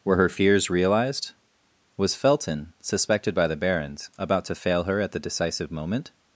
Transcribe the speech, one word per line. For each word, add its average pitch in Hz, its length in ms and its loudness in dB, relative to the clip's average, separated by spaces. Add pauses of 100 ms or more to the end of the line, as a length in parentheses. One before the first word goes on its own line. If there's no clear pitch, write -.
Were 98 120 4
her 90 140 6
fears 98 400 2
realized? 101 640 0 (640)
Was 98 180 0
Felton, 85 680 0
suspected 104 540 -2
by 85 120 4
the 78 80 -2
barons, 76 640 -4
about 95 280 0
to 85 100 -6
fail 87 280 0
her 98 160 0
at 98 120 -2
the - 80 -6
decisive 85 520 -4
moment? 85 400 -6 (240)